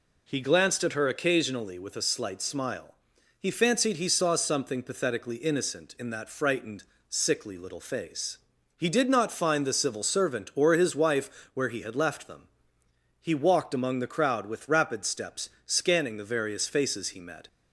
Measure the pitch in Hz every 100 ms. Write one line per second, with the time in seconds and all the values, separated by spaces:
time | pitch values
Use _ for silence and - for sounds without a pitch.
0 | _ _ _ 139 131 170 190 - 165 143
1 | 139 120 170 175 131 127 104 90 98 113
2 | - - 107 95 - 143 127 92 76 _
3 | _ _ _ _ 196 - 240 226 220 160
4 | 175 - 180 160 - 147 127 131 123 123
5 | 135 117 120 117 156 143 - 90 78 -
6 | 120 110 110 - 143 131 107 101 - _
7 | _ - - 147 107 92 92 87 - 123
8 | 85 - - - _ _ _ _ 170 214
9 | 254 262 220 - 165 151 135 - 143 107
10 | 104 196 180 120 95 - 151 165 175 135
11 | 160 143 135 - - 131 127 113 98 117
12 | 151 - - 73 - _ _ _ _ _
13 | _ _ - 151 160 170 - 131 127 131
14 | 123 - 147 113 101 113 - 156 156 107
15 | - - 95 - - _ - - - 175
16 | 139 107 104 120 107 101 - 147 139 104
17 | 90 95 87 78 - _ _